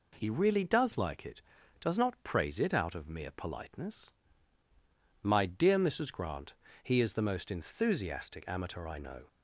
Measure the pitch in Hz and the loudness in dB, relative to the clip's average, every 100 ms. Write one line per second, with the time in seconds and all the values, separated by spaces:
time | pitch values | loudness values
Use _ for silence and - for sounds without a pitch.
0 | _ - 107 120 208 202 185 226 254 - | _ -6 -4 2 2 2 4 4 4 0
1 | 87 76 67 - _ - - _ 165 190 | -2 -2 -12 -14 _ -20 -20 _ -2 2
2 | 247 - - 110 76 82 170 160 82 85 | 0 0 0 0 2 0 2 2 0 -4
3 | 76 80 69 - 87 73 - - 196 - | -8 -8 -8 -8 -8 -8 -10 -8 -8 -10
4 | - _ _ _ _ _ _ _ _ _ | -20 _ _ _ _ _ _ _ _ _
5 | _ _ 101 104 95 92 175 196 180 - | _ _ 4 4 4 4 4 6 2 0
6 | 151 - 85 71 71 - - - - 123 | -6 -6 -6 -6 -10 -20 -20 -20 2 2
7 | 117 - 107 92 - 90 - - 226 165 | 4 2 0 0 -2 -6 -6 0 2 2
8 | 90 69 - 80 87 92 87 90 82 78 | -2 -6 -8 -10 -6 -4 -4 -6 -8 -8
9 | 69 64 64 _ | -8 -12 -16 _